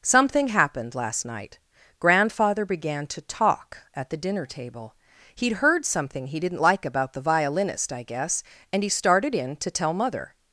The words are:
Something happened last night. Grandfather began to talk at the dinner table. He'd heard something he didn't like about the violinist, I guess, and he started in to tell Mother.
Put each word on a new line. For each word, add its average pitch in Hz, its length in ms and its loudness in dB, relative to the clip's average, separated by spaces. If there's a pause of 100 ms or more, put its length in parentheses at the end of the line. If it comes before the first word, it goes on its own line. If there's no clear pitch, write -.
Something 269 440 4
happened 143 480 0
last 117 300 -4
night. 117 340 -12 (400)
Grandfather 208 640 4
began 156 400 -4
to - 160 -10
talk - 560 0 (160)
at 135 160 -8
the 160 80 -6
dinner 180 300 -4
table. 120 480 -14 (400)
He'd 233 260 -2
heard 311 240 4
something 139 420 -4
he 151 120 -6
didn't 175 240 -2
like 175 240 4
about 135 300 -2
the 135 60 -8
violinist, 160 720 0
I 123 120 -10
guess, 131 400 -6 (280)
and 202 120 0
he 208 40 -2
started 196 460 2
in 143 220 -4
to - 160 -6
tell 160 200 -2
Mother. 185 440 -4 (160)